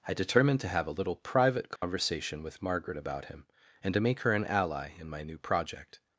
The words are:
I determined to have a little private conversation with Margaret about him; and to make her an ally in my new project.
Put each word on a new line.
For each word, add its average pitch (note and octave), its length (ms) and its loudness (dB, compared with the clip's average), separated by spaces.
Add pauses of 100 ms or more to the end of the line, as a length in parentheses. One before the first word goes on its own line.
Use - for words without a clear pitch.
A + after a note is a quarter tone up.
I F#2+ 80 -2
determined C3 460 6
to - 60 -2
have E2 220 0
a D2+ 80 -6
little F2+ 200 -2
private B2+ 540 2
conversation F2 720 -4
with D#2 200 -10
Margaret F2+ 340 -2
about D2 300 -6
him; - 180 -16 (400)
and F#2+ 100 0
to G#2+ 60 4
make B2 220 2
her A#2 100 2
an G#2 140 0
ally D#2 520 0
in D#2+ 120 -12
my D2+ 140 -8
new D#2+ 140 -10
project. - 640 -4 (180)